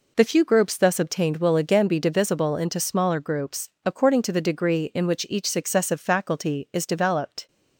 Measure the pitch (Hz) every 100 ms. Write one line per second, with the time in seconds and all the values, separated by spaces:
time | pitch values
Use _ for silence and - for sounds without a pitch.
0 | _ - 226 311 320 226 202 - 185 -
1 | 165 - 165 156 170 160 156 202 202 165
2 | 165 160 202 160 156 147 170 175 - 190
3 | 185 160 143 147 139 - - _ 185 -
4 | 262 262 220 180 165 151 180 165 156 170
5 | 175 170 - 208 - 175 - 190 180 160
6 | - 185 - 160 165 147 - 175 - 170
7 | 185 165 139 - - _ _